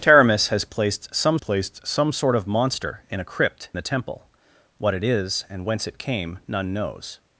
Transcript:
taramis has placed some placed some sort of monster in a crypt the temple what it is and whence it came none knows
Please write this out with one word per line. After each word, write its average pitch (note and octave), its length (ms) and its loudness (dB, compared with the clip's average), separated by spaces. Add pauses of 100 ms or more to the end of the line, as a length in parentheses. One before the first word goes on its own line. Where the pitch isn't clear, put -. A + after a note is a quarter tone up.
taramis B2+ 480 8
has G#2 160 0
placed - 480 -4
some D#3 240 0
placed - 500 -4
some D3 260 0
sort C3+ 240 0
of G2+ 140 -2
monster A2 600 -2
in - 120 -6
a F2+ 40 -6
crypt - 480 -4
the F2+ 80 -4
temple - 480 -6 (480)
what G#2 160 0
it F#2 100 -2
is G#2 460 0
and F#2 160 -10
whence A2 220 -2
it - 100 -10
came F#2 500 -6
none F#2+ 240 -4
knows E2+ 500 -6 (180)